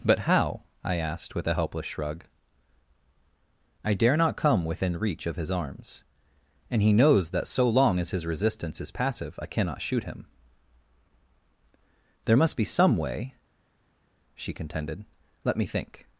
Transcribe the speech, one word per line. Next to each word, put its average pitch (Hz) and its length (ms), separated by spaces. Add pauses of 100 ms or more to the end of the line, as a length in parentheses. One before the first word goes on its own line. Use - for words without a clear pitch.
"But 101 180
how?" 131 420 (200)
I 92 120
asked, 80 400
with 85 100
a 82 80
helpless 82 320
shrug. 78 400 (1600)
"I 107 80
dare 113 240
not 160 180
come 113 300
within 85 320
reach 90 300
of 80 80
his 82 160
arms, 80 520 (680)
and 117 100
he 107 100
knows 104 380
that - 180
so 127 220
long 113 300
as 87 100
his 82 160
resistance 82 560
is - 80
passive 127 500
I - 60
cannot 90 360
shoot - 240
him." - 200 (2000)
"There 113 120
must 156 200
be 110 80
some 165 320
way," 78 380 (1000)
she - 200
contended. 78 500 (400)
"Let 123 120
me 107 100
think." - 400 (120)